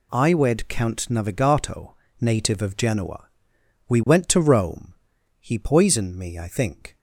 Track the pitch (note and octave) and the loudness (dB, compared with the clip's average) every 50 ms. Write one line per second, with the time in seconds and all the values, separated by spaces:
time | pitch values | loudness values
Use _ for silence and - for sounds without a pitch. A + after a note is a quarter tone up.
0 | _ _ - B2 C#3 D#3+ F3 D#3+ C#3+ B2 A#2 A2 - - - - A#2 A2+ A2 - | _ _ -2 0 2 2 2 2 2 0 0 -2 -4 -4 -2 -2 -2 -2 -2 -4
1 | - - A#2+ A2+ G#2 G#2+ G2+ - C3+ C#3 D3+ C#3 - - - - - - _ _ | -6 -4 -2 -2 -2 -4 -2 0 2 2 2 0 0 -6 -12 -14 -14 -18 _ _
2 | _ _ _ _ A#2+ A#2 A2+ A2 G#2+ - A2 F#2+ G#2+ G2+ G2 - B2 A2+ G#2+ G#2 | _ _ _ _ -2 0 0 0 0 -2 -2 -2 -4 -6 -4 -2 -2 -2 -2 -2
3 | F2+ D#2+ - - - _ _ _ _ _ _ _ _ _ _ _ _ - A#2+ A#2+ | -4 -8 -10 -14 -18 _ _ _ _ _ _ _ _ _ _ _ _ 0 0 2
4 | A2 A#2+ D#3 F#3 F3 - - F#3+ D#3+ D3+ C3+ A2 F#2 D#2+ - - - - - _ | 4 4 4 4 4 4 2 4 6 6 4 4 2 -2 -8 -12 -16 -20 -20 _
5 | _ _ _ _ _ _ _ _ _ - A#2+ G#2+ - - C3+ E3 G3+ G3+ - A2+ | _ _ _ _ _ _ _ _ _ -6 -6 -6 -4 2 2 4 4 4 2 -2
6 | G2 F2+ F2+ F#2+ F#2 F2 E2+ E2+ E2+ F2+ - - B2+ F2+ - _ - - _ _ | -4 -6 -8 -10 -10 -10 -10 -12 -12 -8 -4 -4 -4 -4 -4 _ -20 -20 _ _